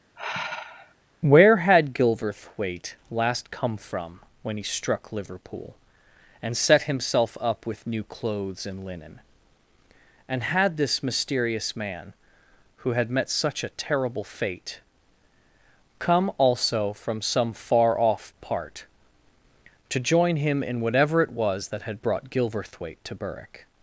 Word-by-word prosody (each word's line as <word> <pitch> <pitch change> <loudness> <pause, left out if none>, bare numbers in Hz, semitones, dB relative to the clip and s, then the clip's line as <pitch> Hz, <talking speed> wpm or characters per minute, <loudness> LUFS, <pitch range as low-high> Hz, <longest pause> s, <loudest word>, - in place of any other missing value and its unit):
Where 170 +10 +10
had 170 - +5
Gilverthwaite 105 -7 -2
last 115 +1 -1
come 115 -5 -4
from 85 -2 -9 0.2
when 110 -1 -6
he - - -7
struck 100 - -3
Liverpool, 95 -4 -11 0.6
and 115 - -4
set 150 +5 +6
himself 130 -5 0
up 115 -3 -3
with 110 -2 -8
new 110 -2 -4
clothes 100 -4 -6
and 95 -1 -9
linen? 85 -4 -13 1.1
And 130 -1 -3
had 185 +6 +2
this 145 -3 +1
mysterious 120 -4 -1
man 100 -5 -8 0.7
who 130 - -2
had 120 -1 0
met 130 +1 -1
such 150 -3 0
a - - -5
terrible 130 -7 -2
fate - - -7 1.2
come 175 +3 +2
also 120 -5 +2
from 110 +1 -7
some 115 0 +1
far 115 +1 +3
off 110 -3 0
part, - - -7 1.0
to 135 - -1
join 170 +5 +3
him 145 -1 0
in 125 -2 -4
whatever 145 +8 +4
it 145 - -1
was 100 -5 -2
that 105 +1 -8
had 110 -2 -9
brought 130 - -2
Gilverthwaite 115 -7 -5
to - - -9
Berwick? - - -11
115 Hz, 130 wpm, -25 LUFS, 105-135 Hz, 1.2 s, Where